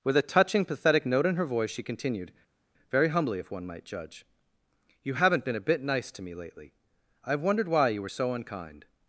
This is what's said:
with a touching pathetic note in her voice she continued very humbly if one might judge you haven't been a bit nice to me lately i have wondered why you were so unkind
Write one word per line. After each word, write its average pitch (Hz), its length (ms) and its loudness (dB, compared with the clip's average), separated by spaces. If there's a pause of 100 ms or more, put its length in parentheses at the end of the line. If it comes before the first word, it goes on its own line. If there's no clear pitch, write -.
with 135 140 2
a 143 60 4
touching 190 420 4
pathetic 156 400 2
note 131 220 2
in 185 80 0
her 170 100 -2
voice 117 240 0
she - 140 -8
continued 113 480 -4 (580)
very 147 200 4
humbly 147 300 0
if 87 120 -10
one 90 160 -8
might 87 160 -10
judge 82 420 -12 (800)
you 135 120 -4
haven't 170 280 4
been 120 140 -2
a 98 100 -4
bit 156 140 2
nice 131 300 -2
to - 100 -14
me 90 120 -8
lately 82 380 -12 (540)
i 127 60 -2
have 143 100 0
wondered 202 260 2
why 156 220 6
you 104 120 0
were 98 60 -6
so 123 300 -4
unkind 87 500 -10 (240)